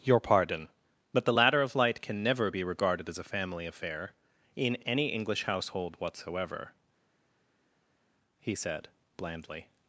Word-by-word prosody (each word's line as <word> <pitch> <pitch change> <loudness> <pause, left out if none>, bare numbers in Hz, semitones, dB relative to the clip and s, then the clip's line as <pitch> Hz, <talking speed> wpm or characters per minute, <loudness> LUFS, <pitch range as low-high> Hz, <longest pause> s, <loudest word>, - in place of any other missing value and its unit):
"Your 130 -3 +7
pardon, 90 -7 +3 0.4
but - - +3
the 125 - +5
Ladder 125 +5 +8
of 135 -4 -1
Light 120 -3 +4
can 105 -1 -5
never 120 -1 +2
be 95 -2 -3
regarded 90 -1 0
as - - -7
a - - -8
family 90 -4 -4
affair 85 - -7 0.4
in 125 -2 +1
any 140 +5 +2
English 110 -4 -1
household 95 -3 -3
whatsoever," 90 +1 -6 1.7
he - - -4
said, - - -5 0.3
blandly. 80 -2 -9
105 Hz, 140 wpm, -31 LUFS, 90-120 Hz, 1.7 s, Ladder